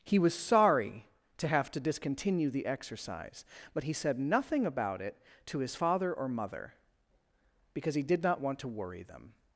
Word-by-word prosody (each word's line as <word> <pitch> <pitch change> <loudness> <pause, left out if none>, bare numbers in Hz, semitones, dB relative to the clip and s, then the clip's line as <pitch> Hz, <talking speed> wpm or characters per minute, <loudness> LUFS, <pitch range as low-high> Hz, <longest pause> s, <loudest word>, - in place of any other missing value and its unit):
He 200 -1 +4
was 170 -2 +5
sorry 175 - +5 0.3
to 165 - -1
have 150 -3 +2
to 150 - -5
discontinue 150 +2 0
the 135 +1 -3
exercise, 120 -4 -7 0.3
but 155 -3 -3
he 155 - -2
said 140 -4 -1
nothing 250 - +2
about 95 - -2
it 100 +2 -7 0.3
to 150 - -4
his 130 -2 -3
father 180 +1 +1
or 135 - -4
mother 110 -6 -6 1.0
because 155 -2 -2
he 145 - +1
did 175 +5 +2
not 175 -4 +2
want 135 0 -2
to 130 - -7
'worry' 90 -6 -8
them... - - -20
150 Hz, 175 wpm, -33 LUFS, 130-175 Hz, 1.0 s, was